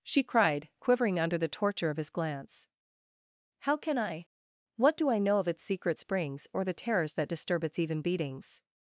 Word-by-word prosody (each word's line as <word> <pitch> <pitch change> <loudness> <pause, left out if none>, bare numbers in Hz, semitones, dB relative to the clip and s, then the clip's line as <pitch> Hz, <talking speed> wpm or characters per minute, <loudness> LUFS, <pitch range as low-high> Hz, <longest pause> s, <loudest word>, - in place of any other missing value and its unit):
she 280 - +3
cried, 160 - +3
quivering 245 -8 +3
under 165 +1 +1
the 165 0 0
torture 195 -1 0
of 150 - -4
his 155 -1 -2
glance; 155 -5 -5 0.9
"how 290 +2 +1
can 300 -2 -2
I? 170 -7 -3 0.5
What 285 +7 +5
do 310 -4 +2
I 230 -4 +3
know 200 0 +4
of 190 - -2
its 165 -1 -1
secret 180 -4 -1
springs 155 -7 -3
or 190 - 0
the 185 -1 -2
terrors 175 -5 0
that 155 - -1
disturb 170 0 -1
its 160 +2 -3
even 160 -2 -1
beatings? 160 -7 -3
175 Hz, 190 wpm, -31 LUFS, 160-215 Hz, 0.9 s, What